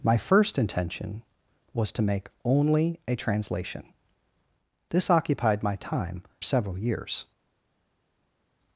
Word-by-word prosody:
My 115 +1 +4
first 205 - +4
intention 100 -1 -3 0.5
was 110 -3 -1
to - - -2
make 100 -1 -1
only 155 +6 +2
a 125 - 0
translation. 100 -5 -3 1.1
This 180 +2 +4
occupied 140 -11 +3
my 105 -1 -1
time 90 -2 -5 0.2
several 100 -9 +2
years. 115 +3 -2
110 Hz, 105 wpm, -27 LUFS, 100-145 Hz, 1.1 s, My